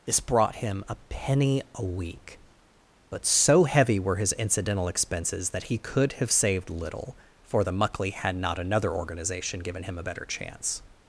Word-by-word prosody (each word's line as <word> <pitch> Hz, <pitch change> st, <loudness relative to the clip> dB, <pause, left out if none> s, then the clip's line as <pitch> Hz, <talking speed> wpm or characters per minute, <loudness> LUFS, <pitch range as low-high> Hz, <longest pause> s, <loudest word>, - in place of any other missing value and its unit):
This -, -, +5 dB
brought -, -, +2 dB
him 100 Hz, -1 st, -5 dB
a 120 Hz, -, -6 dB
penny 135 Hz, 0 st, +1 dB
a -, -, -6 dB
week, 90 Hz, -2 st, -9 dB, 0.7 s
but -, -, -9 dB
so 165 Hz, +5 st, +8 dB
heavy 135 Hz, -7 st, +4 dB
were 95 Hz, 0 st, -1 dB
his 105 Hz, -1 st, +2 dB
incidental 100 Hz, -4 st, 0 dB
expenses 90 Hz, +1 st, -1 dB
that 90 Hz, -, -6 dB
he 120 Hz, -, -3 dB
could 135 Hz, +4 st, 0 dB
have 125 Hz, -3 st, -3 dB
saved 95 Hz, -4 st, +4 dB
little 80 Hz, -1 st, -9 dB, 0.3 s
for 100 Hz, -, 0 dB
the 95 Hz, -, -3 dB
Muckley 100 Hz, -1 st, -1 dB
had 95 Hz, -1 st, -3 dB
not 90 Hz, -1 st, -3 dB
another 100 Hz, +4 st, 0 dB
organization 85 Hz, +3 st, -5 dB
given 90 Hz, 0 st, -8 dB
him 95 Hz, -2 st, -9 dB
a 85 Hz, -, -9 dB
better -, -, -8 dB
chance. -, -, -5 dB
95 Hz, 175 wpm, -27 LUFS, 90-110 Hz, 0.7 s, so